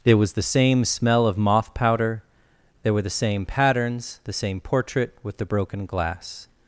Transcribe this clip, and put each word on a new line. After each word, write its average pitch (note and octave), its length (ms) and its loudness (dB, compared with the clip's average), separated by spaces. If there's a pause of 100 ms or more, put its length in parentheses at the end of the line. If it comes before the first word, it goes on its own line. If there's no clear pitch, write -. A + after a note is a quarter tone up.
There A2+ 140 8
was G#2 160 2
the G#2+ 80 -4
same C3 420 2
smell A#2 440 2
of F#2+ 100 0
moth G#2 380 0
powder; A2+ 480 0 (580)
there A2 100 0
were G#2 120 0
the F#2+ 80 -4
same G2+ 340 -2
patterns, A#2+ 800 -2
the G#2 100 -10
same F#2+ 260 -4
portrait B2+ 640 -2
with G#2 160 -10
the G#2+ 80 -4
broken G2+ 440 -4
glass. E2+ 640 -6 (180)